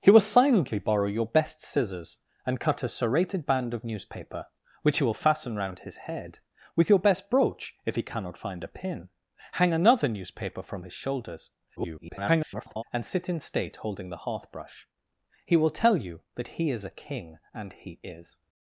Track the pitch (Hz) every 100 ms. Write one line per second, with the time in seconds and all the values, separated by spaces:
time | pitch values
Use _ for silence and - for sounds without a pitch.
0 | - 214 - 247 285 226 143 104 107 107
1 | 101 104 113 156 156 - - 143 107 90
2 | 82 - _ _ - 127 - 139 123 -
3 | 117 139 185 185 147 131 123 113 117 107
4 | - 101 - 87 - _ _ _ 151 -
5 | 131 110 151 151 127 107 98 90 95 -
6 | - 160 87 - _ _ - - 170 196
7 | 208 180 - 262 165 - - _ - 113
8 | - 113 92 - 101 90 85 - 190 147
9 | 90 _ _ _ - - 180 165 190 254
10 | 131 104 90 - 101 - - 98 90 -
11 | 135 139 113 82 - _ _ - 82 78
12 | 85 - 101 165 - 104 - 110 - 123
13 | - 175 - 170 - 123 92 - 107 95
14 | 92 90 - 110 - 80 - - - _
15 | _ _ _ _ _ 165 156 - 233 185
16 | 95 82 _ - - - 165 117 98 -
17 | - 135 82 80 _ 117 101 - - 82
18 | 101 82 85 - _ _